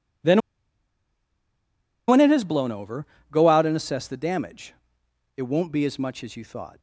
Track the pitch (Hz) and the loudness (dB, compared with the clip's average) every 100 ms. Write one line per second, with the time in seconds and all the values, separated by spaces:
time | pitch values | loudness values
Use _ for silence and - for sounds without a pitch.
0 | _ _ 151 196 _ _ _ _ _ _ | _ _ 2 2 _ _ _ _ _ _
1 | _ _ _ _ _ _ _ _ _ _ | _ _ _ _ _ _ _ _ _ _
2 | - 262 285 302 185 151 127 104 101 123 | 2 6 6 4 0 -4 -4 -6 -10 -12
3 | 147 _ _ 156 165 156 160 156 - 135 | -12 _ _ 4 6 6 2 -2 -4 -8
4 | - 127 160 180 95 - - _ _ _ | -8 -8 -6 -6 -8 -14 -20 _ _ _
5 | _ _ _ - 123 147 180 147 143 - | _ _ _ -12 -4 -4 -4 -4 -4 -4
6 | 135 127 117 120 110 117 80 - | -8 -10 -16 -16 -14 -14 -14 -18